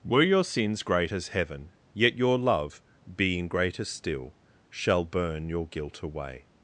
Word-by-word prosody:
Were 130 Hz, +6 st, +6 dB
your 190 Hz, +2 st, +6 dB
sins 110 Hz, -, -1 dB
great 90 Hz, -2 st, +1 dB
as -, -, -4 dB
Heaven, 70 Hz, +5 st, -4 dB, 0.2 s
yet 120 Hz, +3 st, +5 dB
your 125 Hz, 0 st, +3 dB
love. 75 Hz, -, 0 dB, 0.3 s
Being 90 Hz, -3 st, +1 dB
greater 90 Hz, +1 st, -1 dB
still, 65 Hz, -1 st, -6 dB, 0.3 s
shall 90 Hz, -, +1 dB
burn 80 Hz, -2 st, -3 dB
your 85 Hz, -1 st, -3 dB
guilt 75 Hz, -3 st, -9 dB
away. 70 Hz, -5 st, -10 dB
90 Hz, 155 wpm, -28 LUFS, 80-115 Hz, 0.3 s, Were